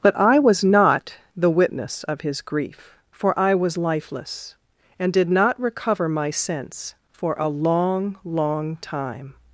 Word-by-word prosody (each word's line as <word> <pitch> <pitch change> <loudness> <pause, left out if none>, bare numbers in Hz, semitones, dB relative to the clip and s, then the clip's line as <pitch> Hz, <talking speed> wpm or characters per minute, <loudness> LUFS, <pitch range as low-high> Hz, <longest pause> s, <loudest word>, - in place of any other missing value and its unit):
But 200 -1 +5
I 225 +8 +6
was 220 -9 +4
not 200 +1 +5 0.2
the 175 0 +3
witness 180 +2 0
of 150 -1 -5
his 145 -3 -4
grief; 150 -2 -7
for 190 -2 -1
I 190 +1 +4
was 180 -2 0
lifeless, 165 -3 -5 0.4
and 185 0 -1
did 185 -2 +2
not 200 +7 +3
recover 220 -7 -2
my 150 -2 -2
sense - - -5 0.2
for - - -4
a 155 - -1
long, 175 +6 -1
long 155 -1 -3
time. 135 -4 -9
175 Hz, 150 wpm, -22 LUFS, 155-195 Hz, 0.4 s, I